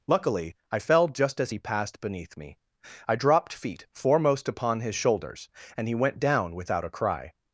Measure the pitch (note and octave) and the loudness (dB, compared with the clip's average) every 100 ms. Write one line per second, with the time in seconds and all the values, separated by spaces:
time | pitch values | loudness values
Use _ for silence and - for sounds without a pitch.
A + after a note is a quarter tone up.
0 | - F#3 D#3 G2 E2 - _ A2 - E3 | 2 2 2 -2 -4 -12 _ -4 4 4
1 | E3+ C3+ C#3 - B2+ G#2+ - G#2 G#2 - | 4 2 0 0 -4 -4 -4 -4 -4 -6
2 | G#2 F#2+ F2 - D2 - _ _ - - | -8 -8 -10 -14 -16 -18 _ _ -20 -10
3 | - A2+ C#3 D#3+ - - A#2+ - - - | -2 2 4 4 2 -10 -10 -10 -16 -2
4 | C3 D#3 D3+ C#3 - - A#2+ A2+ A#2 G#2 | 2 4 4 2 -2 -4 -2 -2 -4 0
5 | B2+ G#2 D2 - - - - - A2+ A#2 | 2 2 -2 -12 -18 -20 -14 -8 -4 0
6 | C3 A2 C#3+ C#3+ F2 F2 F2+ F2+ E2+ - | 0 0 0 0 0 -6 -4 -4 -4 -2
7 | G#2+ D#2+ C2 _ _ | -2 -2 -8 _ _